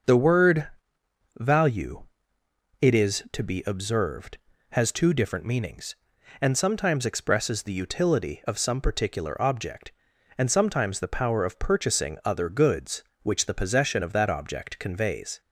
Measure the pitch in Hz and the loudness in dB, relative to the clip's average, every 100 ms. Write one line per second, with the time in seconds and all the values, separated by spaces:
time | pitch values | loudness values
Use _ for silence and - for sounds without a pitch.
0 | - 123 147 175 180 156 147 - _ _ | 6 6 6 6 6 4 -2 -16 _ _
1 | _ _ _ - 120 151 156 107 64 62 | _ _ _ -6 2 4 4 0 -6 -10
2 | - _ _ _ _ _ _ _ 131 117 | -16 _ _ _ _ _ _ _ 4 6
3 | 101 98 - - 104 92 - 95 98 113 | 2 0 -6 -8 -4 -4 -4 -6 -2 0
4 | 87 60 - - _ _ _ - 113 - | 0 -4 -14 -20 _ _ _ 0 0 2
5 | 170 143 104 92 - 123 104 - - - | 2 2 0 -4 -4 -4 -4 -10 -16 -16
6 | _ _ _ - 139 131 190 220 190 147 | _ _ _ -2 0 2 0 0 0 0
7 | 120 - - 104 - 110 - 92 92 - | -2 -4 0 0 0 -6 -4 -6 -6 0
8 | 175 139 73 73 - 110 - 127 - - | 2 2 0 -6 -6 -4 -2 0 -2 0
9 | 107 - 78 67 131 123 82 - - _ | -4 -2 -6 -2 -2 -2 -8 -12 -20 _
10 | _ _ _ - 127 196 208 147 101 98 | _ _ _ -2 2 2 2 0 -2 -2
11 | 90 - 123 113 90 - - 196 - - | -4 -2 0 0 0 -2 0 0 0 -2
12 | 71 78 - 95 85 107 147 80 65 - | -2 -4 -4 -2 -2 2 2 2 -6 -12
13 | _ _ 104 104 - - 92 123 143 110 | _ _ -2 0 -2 -2 0 0 0 -2
14 | 87 104 104 76 73 67 - - 101 90 | -2 0 0 -2 -6 -10 -10 -10 -8 -2
15 | 107 69 - - _ | -2 -4 -10 -14 _